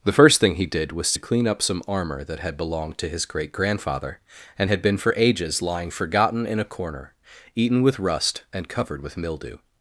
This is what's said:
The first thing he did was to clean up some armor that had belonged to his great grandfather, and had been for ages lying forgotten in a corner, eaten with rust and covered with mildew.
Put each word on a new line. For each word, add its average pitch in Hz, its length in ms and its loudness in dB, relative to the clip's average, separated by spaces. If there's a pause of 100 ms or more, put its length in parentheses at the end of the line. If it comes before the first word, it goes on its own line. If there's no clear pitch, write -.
The 104 80 2
first 143 280 8
thing 92 160 4
he 90 100 0
did 80 260 -2
was 85 220 -2
to - 80 -2
clean 117 300 0
up 104 120 -2
some 90 280 -2
armor 85 340 -2
that - 160 -8
had 80 180 -6
belonged 80 420 -4
to 85 100 -4
his 85 160 -6
great 76 260 -6
grandfather, 76 680 -4 (360)
and 98 140 0
had 95 140 2
been 101 160 4
for 117 180 2
ages 107 460 2
lying 87 280 -2
forgotten 107 540 0
in 107 140 -2
a 104 60 -2
corner, 76 500 -10 (400)
eaten 120 260 4
with 127 180 4
rust 87 440 -2 (100)
and 90 160 -6
covered 73 340 -6
with 73 140 -10
mildew. 78 400 -8 (240)